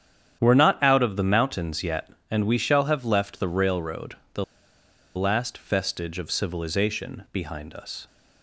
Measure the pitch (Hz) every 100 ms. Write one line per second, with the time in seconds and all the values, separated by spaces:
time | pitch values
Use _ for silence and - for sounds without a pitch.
0 | _ _ _ _ 117 127 160 - 139 135
1 | 120 98 95 104 135 101 82 80 87 78
2 | - _ _ 110 104 117 - 143 143 147
3 | 123 104 101 - 92 90 95 90 80 80
4 | - - _ - 98 _ _ _ _ _
5 | _ 92 98 110 123 - - 98 - -
6 | 85 82 80 - 92 85 82 90 104 104
7 | 90 87 - 98 80 78 76 82 - -
8 | - _ _ _